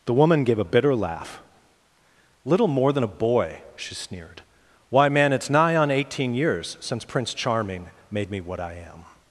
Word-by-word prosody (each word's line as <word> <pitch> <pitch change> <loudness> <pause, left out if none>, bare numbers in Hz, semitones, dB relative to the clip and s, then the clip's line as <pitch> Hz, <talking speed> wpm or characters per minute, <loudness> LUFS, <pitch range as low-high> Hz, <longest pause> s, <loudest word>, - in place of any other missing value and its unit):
The 120 - -1
woman 150 +2 +5
gave 120 -3 +1
a 105 - -1
bitter 130 +3 +3
laugh. 90 -7 -7 1.0
"Little - - +3
more 135 +1 +2
than 140 -3 -1
a - - 0
boy!" 115 +4 -1
she - - -10
sneered. 85 -1 -12 0.5
"Why, 140 +3 +5
man, 145 0 +4
it's 130 0 -1
nigh 160 +3 +4
on 150 -3 +3
eighteen 135 -2 -2
years 125 - -2
since - - -7
Prince - - -4
Charming 95 -6 -4 0.2
made 105 -1 -6
me 100 -2 -6
what 90 +1 -10
I 85 -1 -9
am." 85 0 -19
120 Hz, 180 wpm, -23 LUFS, 95-140 Hz, 1.0 s, woman